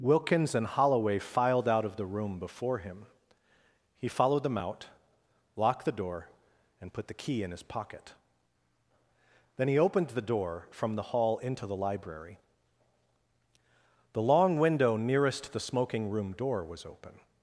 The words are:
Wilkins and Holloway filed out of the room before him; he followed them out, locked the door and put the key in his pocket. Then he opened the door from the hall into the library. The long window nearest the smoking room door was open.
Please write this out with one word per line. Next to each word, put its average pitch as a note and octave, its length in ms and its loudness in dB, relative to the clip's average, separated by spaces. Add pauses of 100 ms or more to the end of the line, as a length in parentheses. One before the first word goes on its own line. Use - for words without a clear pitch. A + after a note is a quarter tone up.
Wilkins D#3+ 540 2
and A2+ 100 2
Holloway A2+ 540 4
filed B2 480 2
out A2 180 2
of G2 100 -6
the G2+ 120 -6
room G2+ 320 -4
before A#2+ 400 -6
him; F#2+ 260 -12 (920)
he - 120 -6
followed C#3 340 4
them C3+ 160 0
out, F#2 320 -4 (720)
locked A2+ 280 2
the D#3+ 60 2
door F2+ 380 -6 (520)
and F#2 120 -12
put - 160 -10
the - 120 -14
key A#2+ 220 -2
in F2+ 80 -4
his E2+ 120 -12
pocket. - 520 -12 (1400)
Then C3 100 2
he C#3 100 4
opened F3 340 4
the A#2 100 -2
door F#2+ 500 -4
from A2 240 -4
the G#2 160 -6
hall A2+ 280 0
into B2 280 -6
the G2 80 -4
library. F#2+ 640 -8 (1700)
The A2 100 0
long E3 380 6
window C#3 340 4
nearest C3 560 0
the A2+ 80 -6
smoking B2 500 -2
room G2+ 240 -4
door A#2 300 -4
was E2 220 -12
open. - 340 -18 (240)